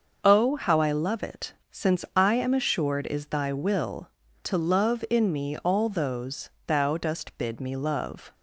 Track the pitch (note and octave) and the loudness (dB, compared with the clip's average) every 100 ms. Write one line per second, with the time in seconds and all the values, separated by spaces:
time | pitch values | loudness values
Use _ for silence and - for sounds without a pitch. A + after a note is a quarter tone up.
0 | _ _ G3 G#3 B3 C#4+ - D#3 D#3 D3 | _ _ 4 6 4 0 2 2 4 2
1 | E3+ A3 - - - _ _ - F#3+ F3+ | 0 -2 -6 -8 -14 _ _ -2 0 0
2 | - F#3 F#3+ A#3+ B3 C4 - - D3 C#3+ | 0 2 2 2 0 -2 0 0 0 -2
3 | C#3 D3 D3 D3 C#3 C#3 F3 F#3+ A2+ D#2 | -2 -6 -4 -2 -2 -2 0 0 -2 -6
4 | - _ _ _ - F3+ E3 F#3 A3 A#3 | -12 _ _ _ -2 0 2 2 2 -2
5 | - A#3 G#3+ D3+ C#3+ D3 F3 G3 A3 F#3 | 0 2 2 0 -4 -2 0 0 0 0
6 | C#3 B2 B2+ C#3 - _ - D3+ C#3+ E3 | -2 -2 -6 -10 -14 _ -2 0 2 0
7 | E3 E3 - - A#2+ A#2+ C3 C3+ D3 C#3+ | -2 -4 -8 -6 -6 -4 -6 -2 -2 -2
8 | B1+ - - _ | -4 -8 -16 _